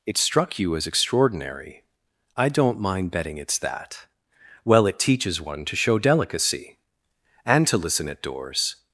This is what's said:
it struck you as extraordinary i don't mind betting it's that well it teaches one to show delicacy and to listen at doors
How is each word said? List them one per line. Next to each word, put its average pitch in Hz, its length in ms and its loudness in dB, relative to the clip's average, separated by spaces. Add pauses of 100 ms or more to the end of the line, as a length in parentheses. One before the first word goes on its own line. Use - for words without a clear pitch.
it 107 120 -2
struck - 400 0
you 87 180 0
as 78 120 -4
extraordinary 73 960 0 (520)
i 135 140 2
don't 135 300 2
mind 95 320 -2
betting 78 260 -4
it's - 220 -6
that - 480 -10 (560)
well 113 220 6
it 98 120 -2
teaches 98 440 0
one 73 240 -10
to - 100 -6
show 113 220 0
delicacy 113 800 0 (680)
and 147 240 4
to - 80 2
listen 82 320 -2
at 71 140 -12
doors 65 540 -6 (180)